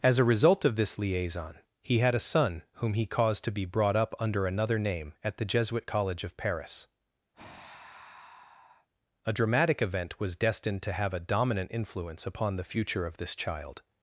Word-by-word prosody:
As 130 -1 +7
a 130 - +7
result 120 - +6
of 110 - +3
this 110 -3 +3
liaison 90 -5 -3 0.2
he 120 -2 +1
had 125 +1 +4
a 120 - +6
son 110 - +3
whom 115 -3 -3
he 115 0 0
caused 110 0 +1
to 115 - -2
be 100 -2 -4
brought 100 +2 +1
up 110 0 +1
under 105 -4 -1
another 110 +4 0
name 85 -8 -4
at 105 -1 -4
the 115 - -3
Jesuit 115 +2 0
College 95 -5 -2
of - - -10
Paris. - - -2 2.4
A 110 - 0
dramatic 125 +8 +2
event 95 -5 -3
was 95 -5 -2
destined 110 -2 0
to 100 - -3
have 100 0 -2
a 90 - -3
dominant 100 +1 -1
influence 90 -7 -4
upon 105 -4 -3
the 90 - -8
future 105 -5 -2
of 85 0 -10
this - - -1
child. - - -7
105 Hz, 180 wpm, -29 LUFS, 95-115 Hz, 2.4 s, As